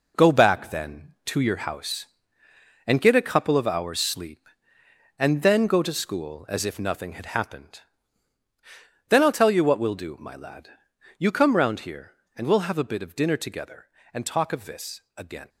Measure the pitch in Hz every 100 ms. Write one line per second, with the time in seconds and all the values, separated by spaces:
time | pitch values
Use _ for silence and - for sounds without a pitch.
0 | _ - 165 135 110 92 - 82 76 73
1 | - _ - 143 123 92 - 73 - -
2 | - _ _ _ _ _ _ _ - 131
3 | 214 240 247 160 - 147 113 85 87 82
4 | - - 85 76 _ _ _ _ _ _
5 | _ _ 139 147 190 214 220 180 170 156
6 | - 95 76 76 - 98 101 - 98 87
7 | 90 85 92 113 107 67 71 - _ _
8 | _ _ _ _ _ _ - - _ _
9 | _ 247 302 - 226 190 147 117 113 98
10 | 85 71 65 67 69 - - _ _ _
11 | - _ 190 - 285 208 123 104 90 73
12 | 69 _ _ - 123 214 175 165 135 110
13 | 87 - 156 156 - 82 76 - _ _
14 | _ 120 120 165 156 147 101 - - -
15 | _ - 90 78 - _